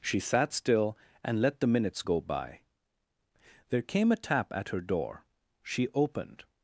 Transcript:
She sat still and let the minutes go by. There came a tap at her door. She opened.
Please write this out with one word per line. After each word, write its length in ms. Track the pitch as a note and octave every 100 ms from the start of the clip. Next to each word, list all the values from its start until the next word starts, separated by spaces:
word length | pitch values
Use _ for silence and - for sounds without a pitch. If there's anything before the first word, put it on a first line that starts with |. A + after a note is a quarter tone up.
She 160 | - G2+
sat 320 | - B2 D3
still 460 | - - A2+ G#2+ G#2+ - _
and 160 | - A2+
let 200 | B2+ C#3+
the 80 | A#2+
minutes 340 | A#2+ G#2 -
go 220 | - E2+
by. 400 | D2+ C#2 B1 - _ _ _ _ _ _ _ _ - - _
There 140 | B2
came 300 | - G3 A3+
a 100 | A3
tap 300 | - C#3 -
at 160 | F#2+ -
her 100 | F#2+
door. 460 | F2+ F2+ A#1 - _ _ _ _
She 280 | - - B2
opened. 520 | C#3 D3 - - - - _